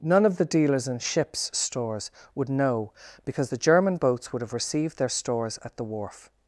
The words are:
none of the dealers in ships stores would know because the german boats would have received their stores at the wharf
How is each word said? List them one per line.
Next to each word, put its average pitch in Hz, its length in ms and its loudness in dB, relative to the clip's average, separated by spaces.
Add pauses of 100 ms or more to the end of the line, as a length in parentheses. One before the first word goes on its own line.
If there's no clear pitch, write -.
none 180 240 6
of 190 120 2
the 175 80 2
dealers 143 420 2
in 123 120 -4
ships - 540 -2
stores 113 560 -4 (240)
would 135 160 -4
know 131 420 0 (320)
because 127 280 -4
the - 80 -4
german 180 400 4
boats 123 360 0
would 120 100 -4
have 110 100 -8
received 151 440 -2
their 127 120 0
stores 117 560 -2
at - 120 -12
the 123 80 -6
wharf 107 460 -10 (160)